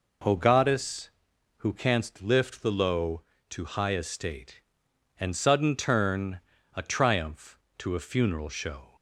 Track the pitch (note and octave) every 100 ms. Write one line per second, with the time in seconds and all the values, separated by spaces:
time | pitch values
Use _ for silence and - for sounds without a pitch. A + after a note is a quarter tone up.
0 | _ _ G#2 G2 A#2+ B2+ C3+ C3 - -
1 | - _ _ _ _ _ G#2 F#2+ C3 A#2+
2 | A2 - F#2+ C3 B2+ - A2+ G2+ F#2 E2+
3 | E2+ E2 _ _ _ - E2+ - G2+ F#2+
4 | E2 - F2+ D2 - - _ _ _ _
5 | _ _ F#2 F2+ C#3 C#3+ D3+ C3+ - A2+
6 | G2 F#2+ G2 F#2 _ _ _ - - -
7 | B2+ G2 D#2 D2+ - - _ - G2 F2
8 | - B2+ A#2 D#2+ D2+ - E2 C#2+ - _